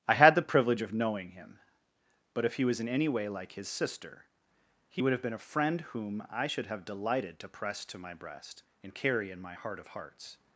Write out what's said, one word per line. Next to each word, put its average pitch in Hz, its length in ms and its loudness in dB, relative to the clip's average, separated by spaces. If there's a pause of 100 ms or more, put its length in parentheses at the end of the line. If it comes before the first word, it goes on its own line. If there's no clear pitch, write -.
I 113 80 6
had 151 200 12
the 175 60 4
privilege 120 400 4
of 101 120 -6
knowing 107 380 -2
him, 95 280 -20 (720)
but 117 120 0
if 117 100 0
he 135 100 0
was 120 140 2
in 117 100 -4
any 139 180 0
way 110 220 -2
like 92 240 -8
his 98 160 -10
sister, - 560 -6 (640)
he - 140 -4
would 131 100 4
have 123 100 0
been 117 120 -4
a 113 40 -6
friend 156 440 -2
whom 107 500 -6
I 127 160 -2
should 123 220 -4
have 98 180 -6
delighted 104 560 -4
to 98 80 -12
press - 380 -8
to 101 120 -14
my 90 140 -12
breast 80 500 -14 (200)
and 95 120 -14
carry 113 360 0
in 90 100 -12
my 90 140 -12
heart 101 240 -10
of - 100 -18
hearts. - 480 -14 (180)